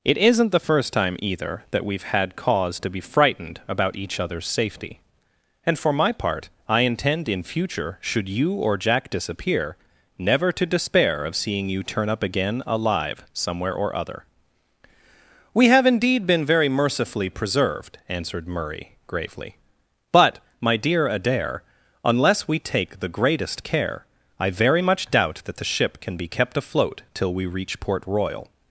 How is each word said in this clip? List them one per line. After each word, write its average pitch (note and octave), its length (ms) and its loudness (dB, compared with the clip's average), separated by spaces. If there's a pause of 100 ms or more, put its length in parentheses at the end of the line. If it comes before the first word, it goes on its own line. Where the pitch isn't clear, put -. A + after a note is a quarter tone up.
"It C#3+ 140 2
isn't A3+ 340 4
the F3+ 80 2
first D3+ 340 0
time F#2 260 0
either F2 520 -6
that G2 140 0
we've G2 260 -6
had F#2+ 240 0
cause F#2+ 440 0
to G2 100 -6
be F#2 120 -6
frightened G2 680 0
about F#2+ 280 -2
each F#2+ 240 -8
other's F2 280 -4
safety; - 540 -4 (640)
and E3 140 0
for D3+ 160 2
my D#3+ 180 2
part - 380 -4 (180)
I A2 140 4
intend C#3 480 0
in F#2 140 -2
future, G2+ 580 -6
should G#2 260 -4
you B2+ 260 0
or A2 240 0
Jack A2+ 340 0
disappear, E2+ 680 -4 (400)
never C#3 360 2
to - 120 -2
despair D#3 580 2
of E2 120 -4
seeing G2 340 -2
you F#2+ 140 -2
turn G#2+ 260 -2
up A2 140 -2
again G2+ 420 -2
alive G#2+ 680 -2
somewhere F2+ 420 -4
or G2+ 220 -2
other." - 300 -6 (1300)
"We B3 140 8
have B3+ 180 8
indeed B3 400 4
been E3+ 200 2
very D#3 240 4
mercifully C3 600 0
preserved," A2 680 -2 (100)
answered F2 380 -6
Murray, E2 480 -8 (100)
gravely. - 520 -8 (540)
"But, E3+ 280 6 (200)
my A#2 180 2
dear D3+ 300 0
Adair, G2 540 -2 (420)
unless C3+ 440 2
we D#3 100 -2
take G2 440 -4
the F#2+ 80 -4
greatest A#2 520 -2
care, - 460 -4 (320)
I F#2+ 100 0
very A#2 320 2
much F#3 300 0
doubt F#2 340 2
that - 120 -8
the - 80 -8
ship - 340 -2
can F#2+ 180 -6
be E2+ 100 -6
kept - 300 -2
afloat - 460 -2 (100)
till F#2 220 -2
we F#2 100 -2
reach F#2 340 -6
Port G2 280 -2
Royal." F#2+ 420 -2 (220)